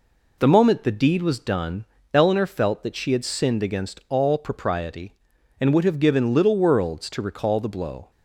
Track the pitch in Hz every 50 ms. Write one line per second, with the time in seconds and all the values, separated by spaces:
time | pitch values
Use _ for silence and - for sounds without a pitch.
0 | _ _ _ _ _ _ _ _ 127 131 165 208 233 233 190 - - 123 107 104
1 | 135 143 170 185 175 170 135 - _ - 101 90 85 82 87 101 110 _ _ _
2 | _ _ - 143 160 185 190 196 196 - - - 113 101 104 - - 113 - -
3 | - 139 127 123 120 - - - 151 131 120 107 104 98 101 95 95 95 - -
4 | _ _ 135 131 139 143 151 151 151 - - - - 110 90 87 85 82 - 85
5 | 87 95 _ _ _ _ _ _ _ _ _ _ 131 139 143 170 165 190 160 143
6 | 147 151 139 139 123 117 120 143 180 214 220 196 185 170 143 110 90 82 80 78
7 | - - - - 101 101 - - - 107 107 110 110 110 98 92 87 76 67 64
8 | - _ _ _